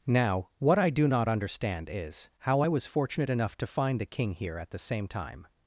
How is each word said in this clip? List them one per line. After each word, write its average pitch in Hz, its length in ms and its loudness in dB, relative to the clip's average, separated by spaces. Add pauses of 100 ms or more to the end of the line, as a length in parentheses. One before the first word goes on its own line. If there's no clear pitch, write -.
Now, 113 420 2 (100)
what 151 180 4
I 185 120 4
do 147 180 4
not 120 200 2
understand 101 640 -2
is 82 380 -6 (100)
how 135 220 2
I 151 80 2
was 160 180 0
fortunate 143 420 -2
enough 117 300 0
to 131 80 -2
find 135 340 0
the 107 60 -2
king 107 280 -2
here 85 220 -6
at 85 140 -10
the 139 80 -8
same 107 300 -2
time. - 400 -8 (180)